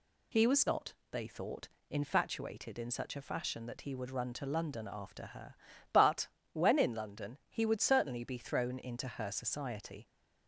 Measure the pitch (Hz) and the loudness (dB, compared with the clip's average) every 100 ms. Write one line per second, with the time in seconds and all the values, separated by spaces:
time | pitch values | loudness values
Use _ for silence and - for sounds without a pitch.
0 | _ _ _ 220 233 269 - 123 - - | _ _ _ 6 6 6 2 0 -4 -18
1 | _ 123 110 - 98 127 - _ _ 131 | _ -6 -6 -6 -6 -6 -10 _ _ -2
2 | 147 190 - - 113 101 - 113 120 - | 2 2 2 -4 -6 -6 -8 -6 -6 -4
3 | - 143 - 170 - - 117 - 139 131 | -6 -8 -6 -4 -4 -6 -8 -8 -6 -4
4 | 127 131 127 120 139 160 170 120 107 101 | -2 -2 -4 -4 -2 0 -2 -4 -6 -6
5 | 98 - 101 117 113 - - - - 208 | -8 -10 -10 -10 -12 -16 -20 -20 4 6
6 | 147 160 - _ _ 156 175 302 165 110 | 8 4 -8 _ _ 4 4 6 4 0
7 | 107 101 104 131 _ - 220 220 - 269 | -6 -8 -10 -10 _ 0 2 2 4 4
8 | 175 123 120 123 - 139 123 127 127 120 | 4 -2 -4 -6 -2 0 0 -2 -6 -6
9 | 127 - 104 - - 151 135 104 - 87 | -6 -4 -4 -4 -6 -6 -4 -6 -8 -14
10 | - _ _ _ | -16 _ _ _